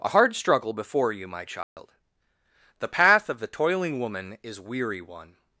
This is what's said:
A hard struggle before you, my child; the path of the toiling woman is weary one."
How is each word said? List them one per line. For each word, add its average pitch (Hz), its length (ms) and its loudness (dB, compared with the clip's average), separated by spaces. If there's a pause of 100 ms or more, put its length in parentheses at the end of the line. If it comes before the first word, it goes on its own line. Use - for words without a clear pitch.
A 104 60 -2
hard 220 260 6
struggle 123 380 2
before 110 380 0
you, 95 160 -10
my 90 180 -10
child; - 480 -14 (840)
the 117 80 -4
path 202 420 4
of 127 100 -6
the 110 60 -6
toiling 165 540 0
woman 104 420 -6
is 110 180 -12
weary 107 400 -6
one." 85 380 -16 (220)